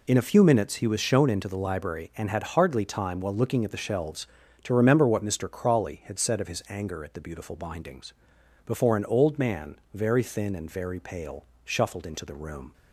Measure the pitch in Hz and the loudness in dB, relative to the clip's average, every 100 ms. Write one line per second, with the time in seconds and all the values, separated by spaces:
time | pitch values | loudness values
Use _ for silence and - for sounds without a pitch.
0 | - 127 - 208 185 120 101 - 117 107 | 4 2 6 8 8 8 4 -2 -2 -2
1 | - 131 143 101 95 95 95 95 92 80 | 2 4 4 2 -2 -6 -4 -4 -4 -8
2 | 82 - 104 107 - - 180 120 98 - | -10 -6 -4 -4 0 2 2 0 -4 -4
3 | 95 90 95 101 127 127 107 - - 98 | -4 -4 -4 -2 0 0 -2 -6 -4 -4
4 | 78 82 - _ _ _ - 123 123 151 | -4 -10 -16 _ _ _ 0 6 6 6
5 | 135 107 104 - 92 - 123 117 85 - | 4 2 -2 -4 -6 -4 0 0 0 -10
6 | - 101 - 107 87 85 - 101 101 85 | -12 -4 -2 -2 -4 -10 -10 -8 -6 -8
7 | 73 87 82 80 - 82 82 82 76 67 | -10 -14 -12 -14 -12 -10 -10 -10 -12 -16
8 | - _ _ _ _ _ - 113 123 107 | -20 _ _ _ _ _ -8 2 4 4
9 | 101 113 151 139 127 87 73 - _ 98 | 2 4 4 2 -2 -2 -8 -16 _ -4
10 | 110 123 110 - 104 92 80 95 90 90 | 0 2 0 -4 -4 -6 -8 -8 -6 -8
11 | - 90 76 69 _ _ - - 110 90 | -10 -10 -10 -12 _ _ -8 -2 -2 -2
12 | 87 78 80 73 78 73 65 _ _ | -10 -12 -12 -10 -10 -10 -14 _ _